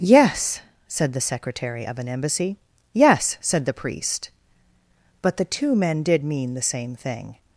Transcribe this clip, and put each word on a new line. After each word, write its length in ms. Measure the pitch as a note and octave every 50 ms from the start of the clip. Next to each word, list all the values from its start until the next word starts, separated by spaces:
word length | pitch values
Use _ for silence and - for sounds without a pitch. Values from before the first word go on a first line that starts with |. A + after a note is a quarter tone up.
| F3+
"Yes!" 580 | F#3 B3 D4 C#4 F3 - - - - - - - _ _ _ _
said 260 | _ - - D#3+ C3+ B2+
the 80 | C3
secretary 680 | - - B2+ A#2+ - B2+ A#2+ - - B2 A#2+ A#2 A#2
of 140 | - A#2+ B2
an 80 | B2
embassy. 500 | B2 B2+ C3 C3+ D3+ - - F3+ F#3+ G3+ _ _ _ _ _ _ _ _
"Yes!" 420 | G#3+ C#4+ D4+ G#3+ A#2+ - - - -
said 240 | - - - D#3+ C3
the 80 | C3+ B2+
priest. 560 | - - B2+ - - - - - - - - _ _ _ _ _ _ _ _ _ _ _ _ _ _ _ _ _ _
But 160 | - F#3 -
the 80 | - F#3
two 320 | - - - C#4+ D4 C4
men 280 | G#3 F#3 E3 D#3+ D#3 D3+
did 200 | F3 E3+ D3+
mean 320 | C#3 D3+ D3+ C#3 C3 B2 B2+
the 80 | B2+
same 320 | - - - B2 A#2+ B2 B2
thing. 400 | - - C3+ A#2+ A2 G2 G#2+ A2 _ _ _ _